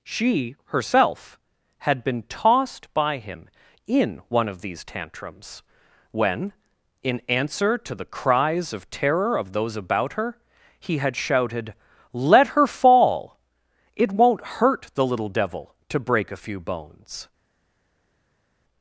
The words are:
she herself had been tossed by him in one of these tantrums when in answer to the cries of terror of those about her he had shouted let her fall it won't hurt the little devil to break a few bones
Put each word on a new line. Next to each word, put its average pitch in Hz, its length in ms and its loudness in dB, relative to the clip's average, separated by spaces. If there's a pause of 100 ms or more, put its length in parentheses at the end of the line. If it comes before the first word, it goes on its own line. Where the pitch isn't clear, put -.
she 156 520 -2 (100)
herself - 720 0 (400)
had 135 240 -2
been 120 200 -4
tossed - 720 0
by 147 240 0
him 90 320 -14 (380)
in 160 420 0
one 117 180 2
of 95 140 -8
these 87 220 -10
tantrums - 800 -14 (480)
when 110 420 0 (500)
in 123 240 -4
answer 147 500 0
to - 180 -8
the 95 100 -8
cries 151 680 0
of 101 160 -12
terror 185 480 0
of 98 160 -6
those 107 220 -2
about 104 380 0
her 233 260 -6 (400)
he 165 200 -4
had 131 160 -2
shouted 117 580 -2 (400)
let 160 360 6
her 294 180 4
fall 226 720 4 (560)
it 240 160 0
won't 226 340 4
hurt - 480 0
the 135 120 2
little 113 240 -2
devil 90 460 -4 (140)
to 151 100 -2
break 117 320 0
a 98 60 -10
few 101 220 -10
bones 80 680 -10 (1500)